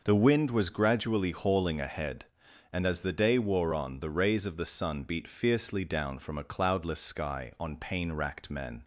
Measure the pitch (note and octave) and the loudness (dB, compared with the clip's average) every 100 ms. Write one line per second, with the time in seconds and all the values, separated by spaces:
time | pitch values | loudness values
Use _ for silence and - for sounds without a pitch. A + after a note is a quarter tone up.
0 | - G#2 A#2+ D3 D3 A#2 F#2+ - G#2+ A#2 | 4 6 8 6 2 2 0 2 2 2
1 | A#2+ A2 F#2 D#2+ G2+ G2 F2+ D2+ C#2 - | 0 0 0 0 2 2 2 -2 -4 -4
2 | D2 B1+ - _ - - _ F2+ F#2 F2 | -6 -6 -16 _ -20 -20 _ 0 0 2
3 | F#2 E2 G#2+ B2+ G#2 F#2+ E2+ D#2 C2+ C2+ | -2 2 4 4 2 2 2 0 -4 -6
4 | D#2 D#2 G2+ A2 G2+ D#2+ E2 - F2 D2 | -4 2 2 2 -2 -4 -4 -2 -2 -2
5 | C#2 E2+ - - A#2+ A#2 - G2+ F2 D#2 | -4 -6 -6 -2 2 2 0 -4 -2 -2
6 | C#2+ C2+ - D2 D2 - F#2 F#2+ E2 D#2 | -2 -6 -8 -8 -8 -2 0 0 -2 -4
7 | - - D2+ C2+ B1 - E2 C#2 - F2+ | -4 -4 -4 -4 -8 -8 -8 -8 -6 -4
8 | E2+ D2+ D2 - - C#2+ C2 A#1 | -2 -2 -4 -6 -8 -8 -6 -10